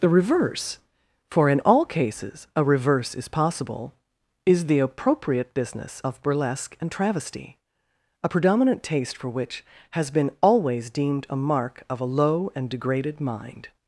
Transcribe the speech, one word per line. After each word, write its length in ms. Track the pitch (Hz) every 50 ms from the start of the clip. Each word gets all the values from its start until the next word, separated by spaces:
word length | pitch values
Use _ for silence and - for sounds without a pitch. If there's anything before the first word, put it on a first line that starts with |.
The 80 | - 170
reverse, 680 | 165 185 180 214 320 359 247 - - - - - - - _ _ _ _ _ _ _ _ _ _
for 180 | - 170 151
in 120 | 139 139 139
all 260 | - 185 226 285 339
cases 640 | - - 165 139 107 - - - 101 - - - _ _
a 80 | 156 147
reverse 500 | 139 143 135 123 139 143 131 120 - -
is 140 | - 123
possible, 680 | - - 156 156 165 170 - 139 - 117 - 117 143 _ _ _ _ _ _ _ _ _ _ _
is 180 | 185 180 175 170
the 140 | 151 156 139
appropriate 760 | 135 131 - - - 254 302 302 - - 131 123 123 _ _
business 460 | 135 120 - - 110 117 - - -
of 200 | - 135 123 - -
burlesque 520 | 147 143 147 143 120 131 143 - - - _
and 100 | 165 165
travesty, 680 | - - 196 208 208 151 - - - 135 131 - - _ _ _ _ _ _ _ _ _ _ _ _ _ -
a 40 |
predominant 600 | 175 - 175 151 185 196 233 262 262 247 - -
taste 320 | - 160 143 127 - -
for 120 | - - 127
which 360 | 113 131 123 - - - _ _ - - - _
has 180 | - 170 156 135
been 200 | 143 156 143 139 - _
always 480 | - 196 233 233 175 131 123 120 113 120
deemed 380 | - 147 143 143 143 139 135 -
a 60 | 139
mark 480 | 135 135 147 151 135 120 123 _ - - -
of 100 | 131 120
a 60 | 127
low 480 | 127 131 143 147 151 156 170 190 196 -
and 160 | 139 131 120
degraded 480 | 127 123 120 127 131 131 139 151 147 151
mind. 520 | 147 131 113 107 117 120 - 113 - - _ _ _